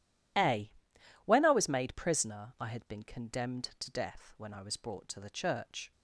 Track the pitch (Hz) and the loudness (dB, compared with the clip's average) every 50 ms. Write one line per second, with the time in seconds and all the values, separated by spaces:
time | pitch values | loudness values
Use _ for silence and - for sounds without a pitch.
0 | _ _ _ _ _ _ _ 196 190 151 120 107 104 - - - _ _ _ - | _ _ _ _ _ _ _ 4 4 6 4 2 -2 -10 -16 -20 _ _ _ -20
1 | - - - - _ - 214 277 311 320 285 220 - - 143 127 131 127 - - | -20 -20 -20 -12 _ 6 6 8 8 8 6 6 4 2 0 0 -2 -2 -6 -4
2 | - 180 160 - - 110 104 104 104 117 - _ 123 110 113 120 - _ 107 104 | 0 0 0 0 0 -4 -6 -10 -12 -14 -10 _ -6 -6 -6 -8 -8 _ -12 -12
3 | 107 - - 127 117 110 - 127 120 127 127 123 123 - - _ - - _ 131 | -12 -12 -10 -10 -10 -6 -4 -4 -4 -4 -4 -6 -8 -10 -10 _ -12 -6 _ -4
4 | 107 87 - - - - - - 107 104 101 98 95 104 - - - 120 101 90 | -4 -4 -6 -14 -20 -20 -14 -12 -12 -12 -10 -12 -8 -8 -8 -6 -6 -8 -8 -8
5 | - - - - 101 101 - - - 180 139 117 104 _ - - - - _ _ | -10 -12 -12 -12 -12 -10 -8 -2 -2 0 0 -2 -6 _ -12 -12 -12 -12 _ _